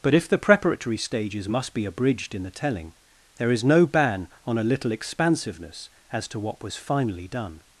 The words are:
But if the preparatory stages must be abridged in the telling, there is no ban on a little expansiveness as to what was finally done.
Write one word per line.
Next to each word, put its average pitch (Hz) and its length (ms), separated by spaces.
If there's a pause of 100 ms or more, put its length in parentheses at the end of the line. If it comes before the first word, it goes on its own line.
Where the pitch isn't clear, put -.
But 139 120
if 165 140
the 190 100
preparatory 170 600
stages 104 500
must 120 260
be 110 120
abridged 123 480
in 95 100
the 92 80
telling, 90 420 (440)
there 120 140
is 113 120
no 156 220
ban 120 420 (180)
on 117 120
a 113 60
little 123 280
expansiveness 110 960 (220)
as 113 180
to 113 100
what 107 240
was 104 120
finally 107 520
done. 92 340 (180)